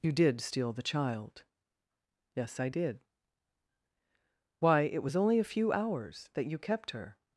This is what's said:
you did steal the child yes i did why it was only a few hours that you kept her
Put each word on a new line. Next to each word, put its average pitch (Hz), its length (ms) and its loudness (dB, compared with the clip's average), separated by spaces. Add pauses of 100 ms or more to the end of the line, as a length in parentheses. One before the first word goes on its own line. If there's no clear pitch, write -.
you 160 100 2
did 139 300 4
steal 120 320 -2
the 120 100 -6
child 123 600 -4 (920)
yes 117 240 -6
i 131 100 -2
did 131 340 -4 (1600)
why 160 240 6
it 151 200 -2
was 147 140 -2
only 214 220 4
a 220 60 2
few 220 280 0
hours 170 640 -4
that 135 120 -2
you 156 120 -6
kept - 340 -4
her 107 260 -12 (180)